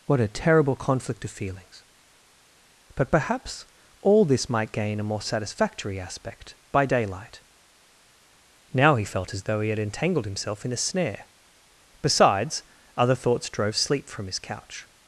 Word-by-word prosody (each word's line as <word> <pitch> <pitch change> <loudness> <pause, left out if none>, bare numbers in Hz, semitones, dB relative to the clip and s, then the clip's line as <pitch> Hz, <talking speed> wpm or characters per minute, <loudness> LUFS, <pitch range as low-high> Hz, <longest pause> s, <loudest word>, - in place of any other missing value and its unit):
What 145 -3 +3
a 115 - +2
terrible 150 - +4
conflict 130 -5 -3
of 110 - -8
feelings! 95 -4 -12 1.1
But - - -1
perhaps - - -1 0.4
all 210 +2 +7
this 130 -5 +1
might 110 -2 -1
gain 105 -1 -3
a 105 - -4
more 105 0 -4
satisfactory 105 - -3
aspect 95 0 -12 0.2
by 140 0 +5
daylight. 110 -9 -3 1.3
Now 150 +4 +7
he 105 -5 -1
felt 95 -1 -6
as 95 -1 -7
though 105 +1 -2
he 110 +1 -1
had 110 - -2
entangled 125 - -1
himself 105 +1 -6
in 125 - -4
a - - -4
snare. 180 +8 -2 0.7
Besides, - - +4 0.3
other 125 +2 +4
thoughts 120 -1 -1
drove 105 -1 -2
sleep 140 +6 +1
from 105 - -10
his 95 - -3
couch. - - -12
110 Hz, 150 wpm, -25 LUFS, 105-135 Hz, 1.3 s, all